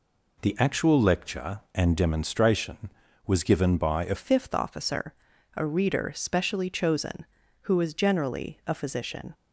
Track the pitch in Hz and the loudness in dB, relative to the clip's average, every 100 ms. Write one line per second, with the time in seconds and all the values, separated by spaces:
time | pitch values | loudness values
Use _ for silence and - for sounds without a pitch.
0 | _ _ _ _ 104 - 139 - 160 151 | _ _ _ _ -4 0 0 2 4 6
1 | 101 87 - - 82 101 _ - 87 85 | 6 4 -2 -10 -8 -10 _ 2 2 4
2 | 85 78 80 - 113 104 - - 101 _ | 2 0 -4 2 4 4 -4 -12 -16 _
3 | _ _ - 92 - 92 92 87 80 78 | _ _ 0 0 4 4 4 4 2 -2
4 | 87 98 - 262 - - - - - - | -2 -6 0 0 0 -4 -4 -6 -6 -6
5 | - _ _ _ _ - 156 165 196 - | -8 _ _ _ _ -6 -2 0 0 0
6 | - - - 180 185 196 185 - 165 151 | -4 -6 -4 -2 -2 -4 -4 -2 0 0
7 | - - - _ _ _ - 180 165 151 | -2 -10 -16 _ _ _ 0 0 0 0
8 | 202 185 139 71 67 - - 160 139 123 | 0 2 -2 -4 -8 -10 -8 -6 -4 -6
9 | - - - - _ | -8 -12 -14 -16 _